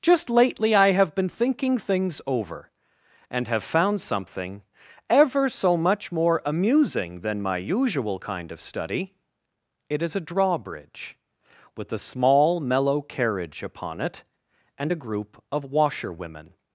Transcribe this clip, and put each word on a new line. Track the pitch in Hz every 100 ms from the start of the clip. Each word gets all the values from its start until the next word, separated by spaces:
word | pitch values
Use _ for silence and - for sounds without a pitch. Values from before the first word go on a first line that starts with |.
Just | - 349 -
lately | 233 247 - 220
I | 208 196
have | 185 196
been | - 185
thinking | - 247 254 262 254
things | - 185 185 147 -
over, | 127 87 76 - _ _ _ _ _ _
and | 123 117
have | 113
found | - 160 196 208
something | - 104 95 - 92 101 _ _ - - _
ever | 247 294 277 269
so | - 185 175
much | 170 208 -
more | 170 170 165 147
amusing | 160 196 294 240 117 87 87
than | 104 104
my | 98 92
usual | 98 208 262 165 107 95
kind | - 90 85
of | 82
study; | - 101 82 113 185 _ _ _ _ _ _ _ _
it | 147
is | 165
a | 196
drawbridge, | 156 175 190 165 98 78 71 - - - _ _ _ - _ -
with | 104
a | 110
small | - 127 127 139 156 175
mellow | 135 131 139 147
carriage | 143 - 120 101 85 -
upon | 92 - 87 82
it | 151 - _ _ _ _ _ -
and | 147
a | 170
group | 123 104 107 - _
of | 147
washerwomen. | 139 143 151 - 104 85 85 78 78 _ _